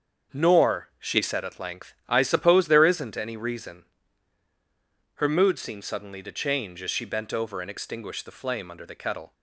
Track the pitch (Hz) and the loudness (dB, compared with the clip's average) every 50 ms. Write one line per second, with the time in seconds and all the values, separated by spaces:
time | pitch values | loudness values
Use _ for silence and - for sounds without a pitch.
0 | _ _ _ _ _ _ - 135 156 170 180 170 139 113 101 87 - _ _ _ | _ _ _ _ _ _ -4 2 6 8 8 8 8 6 2 -2 -6 _ _ _
1 | - - - 113 101 - - 98 90 92 - - 95 90 87 90 - - _ _ | -10 0 0 0 0 0 -4 -4 -4 -6 -10 -8 -10 -10 -10 -12 -16 -20 _ _
2 | _ - 120 127 135 - - - - 170 175 185 170 147 156 151 156 170 175 - | _ 0 2 2 4 4 0 4 6 6 6 6 6 6 6 6 6 6 4 0
3 | 143 110 - 117 107 113 113 110 110 120 120 117 - 92 87 90 92 _ _ _ | -6 -6 -6 -8 -6 -6 -8 -6 -6 -6 -6 -6 -10 -14 -16 -18 _ _ _ _
4 | _ _ _ _ _ _ _ _ _ _ _ _ _ _ _ _ _ _ _ _ | _ _ _ _ _ _ _ _ _ _ _ _ _ _ _ _ _ _ _ _
5 | _ _ _ - 151 143 151 170 190 202 165 - - - 110 101 101 - - 101 | _ _ _ -2 -2 0 2 4 2 2 2 -2 -6 -8 -8 -8 -8 -6 -6 -6
6 | 104 101 95 95 95 101 - - - 143 143 139 110 92 90 90 92 92 - - | -8 -10 -12 -12 -12 -10 -10 -6 -2 -2 -2 -2 -4 -6 -10 -8 -8 -6 -6 -6
7 | 120 98 117 110 110 107 120 113 113 107 104 92 90 92 101 - - - 123 117 | -6 -4 -6 -6 -4 -4 -4 -4 -4 -4 -6 -8 -8 -8 -8 -10 -8 -8 -8 -8
8 | 107 95 87 - - - - - - 127 127 110 92 87 87 85 87 85 85 _ | -8 -10 -10 -10 -12 -12 -16 -8 -6 -6 -6 -6 -6 -10 -14 -14 -14 -16 -16 _
9 | - 117 104 85 80 _ _ _ | -6 -6 -6 -6 -10 _ _ _